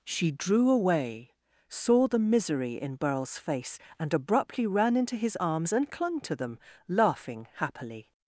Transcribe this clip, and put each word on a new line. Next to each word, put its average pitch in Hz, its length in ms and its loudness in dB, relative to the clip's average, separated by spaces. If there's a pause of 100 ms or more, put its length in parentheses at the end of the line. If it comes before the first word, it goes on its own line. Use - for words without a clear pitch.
She - 280 -2
drew 214 380 2
away 156 640 0 (400)
saw 240 340 4
the 240 140 0
misery 170 540 2
in 135 240 -6
Burl's 135 400 -2
face - 420 -6 (180)
and 156 160 -2
abruptly 208 540 0
ran 214 300 2
into 247 180 0
his 220 240 -2
arms 165 320 0
and 277 200 0
clung 349 300 -4
to - 140 -6
them, 120 220 -8 (300)
laughing 131 600 0 (100)
happily. 113 520 -8 (180)